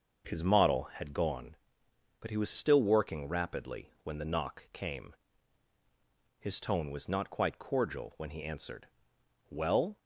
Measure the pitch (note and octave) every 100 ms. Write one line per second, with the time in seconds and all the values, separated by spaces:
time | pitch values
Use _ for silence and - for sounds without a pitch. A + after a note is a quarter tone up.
0 | _ _ - E2 F2 G#2 E2+ C2 C2+ -
1 | D2+ C#2+ D#2+ C2 A#1 - _ _ _ _
2 | _ _ - G#2+ G#2 - - D3 G#2 G#2+
3 | - D#2 C#2+ F2 F2 D2 C2 A1+ - _
4 | - D2+ D2+ E2 C#2 - - - F2+ C2+
5 | G1+ - _ _ _ _ _ _ _ _
6 | _ _ _ _ G#2 - - F#2+ D2 C#2+
7 | - F#2+ G2 - F2+ - - C3+ G2+ C#2
8 | A1 - D#2 D2+ D2+ D2+ - - - _
9 | _ _ _ _ _ D2 D#2+ G#2+ F3+ G#3